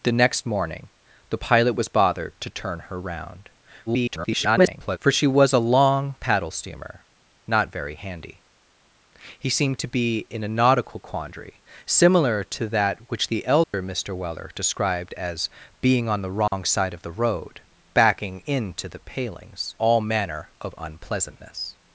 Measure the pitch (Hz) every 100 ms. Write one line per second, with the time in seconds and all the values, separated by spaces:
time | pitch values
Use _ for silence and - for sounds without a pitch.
0 | 123 120 123 - 117 101 82 78 - _
1 | _ _ _ - - 117 120 110 113 110
2 | 95 90 85 _ - - 101 85 - 92
3 | 90 82 80 95 - _ _ - 113 120
4 | 120 - - 110 117 139 185 - - 92
5 | 143 135 143 139 135 127 117 127 139 139
6 | 139 135 - 101 82 - - 69 - -
7 | _ _ _ _ - 110 85 90 73 78
8 | 98 85 - - _ _ _ _ _ _
9 | _ - - - 135 - 135 135 123 127
10 | 120 113 - 113 107 110 123 131 - 95
11 | - 87 73 - 98 _ _ - - -
12 | 175 185 135 107 98 - 110 107 101 95
13 | 117 117 - 110 113 147 165 98 92 90
14 | - 92 87 85 85 - - - 101 90
15 | 90 - 90 85 - - - _ 127 123
16 | 117 104 95 101 104 95 90 - 95 90
17 | 85 90 117 90 - - _ _ _ -
18 | 113 101 98 92 - 139 101 85 90 80
19 | - - 123 85 - - - - 113 117
20 | 107 110 95 76 - _ 98 - 80 78
21 | - 101 - - - - - - _